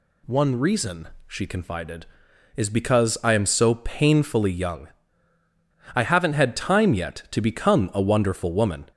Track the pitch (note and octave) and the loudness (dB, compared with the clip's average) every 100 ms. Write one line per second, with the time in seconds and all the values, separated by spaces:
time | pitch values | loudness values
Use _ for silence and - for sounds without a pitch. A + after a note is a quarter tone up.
0 | _ _ - B2+ D3 A#2+ D#3 G#3+ G2 E2+ | _ _ -4 0 0 0 0 -2 -4 -8
1 | D#2+ - - - F#2+ F#2 - E2+ E2 E2+ | -14 -18 -16 -8 -6 -6 -8 -10 -10 -14
2 | - _ _ _ _ - G#2 A2 - B2 | -16 _ _ _ _ -6 -2 -2 2 2
3 | A#2 - A#2 A2 G2+ - A#2 A#2 - - | 2 0 0 2 2 2 2 2 -4 0
4 | D3+ D3+ D3 A#2 G2+ F2 F2 D#2+ D#2 _ | 4 4 2 0 0 -2 -6 -6 -16 _
5 | _ _ _ _ _ _ _ _ - - | _ _ _ _ _ _ _ _ -8 -4
6 | A2+ F3 F3 D3 C3 - - G3 A3 G2+ | 2 2 2 2 0 0 0 2 4 2
7 | D#2 - - - A2 - - G#2 F#2 G2+ | -2 -10 -6 -2 -2 0 2 2 2 0
8 | G2 G#2+ G2 F#2 F2+ F2 A2 D2 C#2+ | 2 2 2 -2 -2 0 0 -2 -14